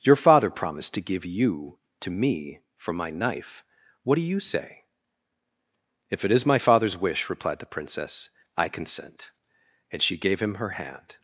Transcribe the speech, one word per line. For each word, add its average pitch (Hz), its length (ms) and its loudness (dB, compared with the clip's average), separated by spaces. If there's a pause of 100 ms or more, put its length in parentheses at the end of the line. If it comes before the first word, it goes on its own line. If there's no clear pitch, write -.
Your 143 120 10
father 139 340 6
promised 76 460 -4
to 104 60 0
give 90 240 -4
you 90 520 -2 (220)
to - 100 -8
me 90 520 -2 (140)
for - 160 -8
my 85 200 -4
knife: - 520 -6 (400)
what 131 120 4
do 165 60 0
you 180 180 -2
say?" - 460 -6 (1200)
"If - 160 -4
it 98 60 2
is 127 140 4
my 143 120 4
father's 110 400 4
wish," 87 320 -2
replied 82 300 -4
the - 80 -14
princess, - 640 -8 (260)
"I 85 100 0
consent," - 640 -8 (640)
and 80 100 -4
she 90 140 0
gave 95 240 0
him 107 140 -2
her 101 160 -6
hand. - 540 -12